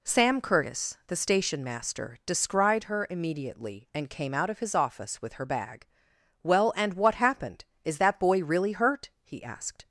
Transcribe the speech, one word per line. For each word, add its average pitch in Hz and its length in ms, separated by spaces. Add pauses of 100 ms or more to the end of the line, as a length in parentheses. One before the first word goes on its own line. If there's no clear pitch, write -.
Sam 254 380
Curtis, 131 560 (100)
the 180 80
station 185 480
master, 117 640
descried 202 600
her 208 240
immediately 135 840
and 147 160
came 135 240
out 160 160
of 214 100
his 220 140
office 135 480
with 117 120
her 135 120
bag. 120 400 (560)
"Well, 196 340
and 208 200
what 214 200
happened? 240 500 (200)
Is 156 140
that 196 200
boy 190 240
really 180 280
hurt?" 240 400 (120)
he - 200
asked. - 360 (120)